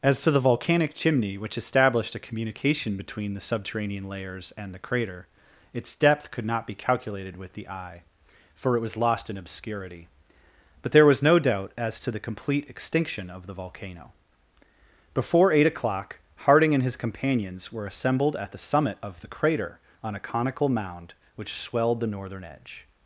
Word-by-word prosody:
As 135 -1 +4
to 160 - +5
the 140 - +5
volcanic 150 +5 +2
chimney 120 -12 +1
which 110 +3 -6
established 120 0 +3
a - - -7
communication 115 +1 -2
between 100 +1 -7
the - - -9
subterranean 100 -2 -4
layers 95 -2 -9
and 100 -3 -10
the 90 - -15
crater, 100 -8 -4 0.5
its - - -3
depth 150 0 +3
could 120 -3 -7
not 115 0 -2
be 105 - -9
calculated 100 -4 -3
with 95 0 -14
the 105 - -13
eye, 90 -2 -12 0.5
for 125 -2 0
it - - +2
was 115 -1 -6
lost 115 0 +1
in 105 - -7
obscurity. 90 -2 -8 0.7
But - - -5
there 150 0 +10
was 140 -2 +6
no 160 +4 +7
doubt 115 - 0
as 115 -2 -3
to - - -4
the 110 -3 -5
complete 140 +7 -3
extinction 150 - -2
of 90 0 -15
the 100 - -12
volcano. 90 - -13 1.0
Before 175 +3 +4
eight 150 0 +6
o'clock 100 -11 -3 0.3
Harding 150 +2 +7
and 135 - +3
his 130 -1 -1
companions 115 -6 -3
were 110 -2 -8
assembled 130 +8 0
at 100 -1 -7
the - - -13
summit 145 -1 +1
of 95 -4 -11
the - - -16
crater, - - -1 0.3
on 110 -2 -6
a - - -8
conical 130 +7 -2
mound 95 -9 -4 0.2
which - - -7
swelled 115 0 -1
the 115 - -2
northern 95 -2 -8
edge. 85 -3 -16
110 Hz, 175 wpm, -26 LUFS, 95-130 Hz, 1.0 s, there